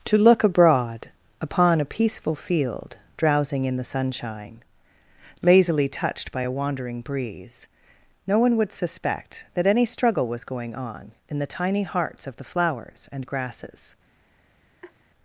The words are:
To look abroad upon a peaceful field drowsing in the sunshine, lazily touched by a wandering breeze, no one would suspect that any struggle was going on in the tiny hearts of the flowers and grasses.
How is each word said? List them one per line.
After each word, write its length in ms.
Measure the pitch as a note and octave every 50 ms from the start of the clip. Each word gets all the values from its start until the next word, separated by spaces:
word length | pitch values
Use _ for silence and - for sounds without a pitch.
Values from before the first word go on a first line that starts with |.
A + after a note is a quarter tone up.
| _
To 120 | - G#3+
look 260 | G#3 G#3 A3+ A#3 A3+ -
abroad 680 | G3+ E3+ F3+ F3 E3 C#3+ B2+ B2 A#2 A2+ A#2 - - _ _ _ _ _ _
upon 400 | - - - - F3+ F3 E3 D#3+
a 60 | D3
peaceful 500 | - - - A3+ A3+ - - - E3+ D#3
field 640 | - - - F3+ D#3+ C3+ B2 F#2 - - - - - _ _ _
drowsing 480 | - D#3+ D#3 D3 D3 D3 - C#3+ C3+ C3
in 120 | C3 C3
the 60 | B2+ B2+
sunshine, 800 | - - C3+ C3 C3 B2+ - - A2+ A2 G#2+ G#2 G2+ A2+ A#2 _ _ _ _ _ _ _ _ _ _ _ _ - - - _ -
lazily 440 | F3 F3+ F#3+ F3 - D#3+ D3 C#3
touched 440 | C3+ - - - D#3 - - - -
by 100 | - C3+
a 100 | B2+ B2
wandering 520 | B2+ C#3 C#3 C#3+ C#3+ C3 B2+ A#2+ A#2+ A#2+
breeze, 640 | A#2+ - C#3 C3+ B2+ A2+ F2+ E2 F#2 A#2+ - - - _ _ _ _ _ _ _ _ _ _ _ _
no 140 | - G3 A3
one 160 | A#3+ B3 A#3+
would 160 | A3 G#3+ -
suspect 760 | - - F#3 E3 - - - C#3+ F#2+ - - _ - - - _ _
that 140 | F3+ F3 F#3+
any 180 | G#3 A#3+ B3
struggle 400 | A3 - - - A#3 G3 E3 C3
was 180 | A2+ A#2+ A#2+ -
going 300 | - C3 B2 A#2+ A#2 A2+
on 380 | C3 B2+ A#2 G#2+ - - G#2 _ _ _ _
in 100 | D3 C#3+
the 80 | C#3+
tiny 360 | - - - F3+ F#3+ G3 G#3
hearts 440 | G3+ E3 - F3+ E3 - - - -
of 120 | C#3 B2 -
the 60 | C#3
flowers 680 | - - F3 F3 E3+ C#3 A#2+ - - - - - -
and 140 | - C3+ B2+
grasses. 680 | - - C3+ B2+ B2 - - - - - - - - - _ _ _ _ _ _ _ _ _ _ _ _ _ _ _ _ _ - F4 _ _ _ _ _ _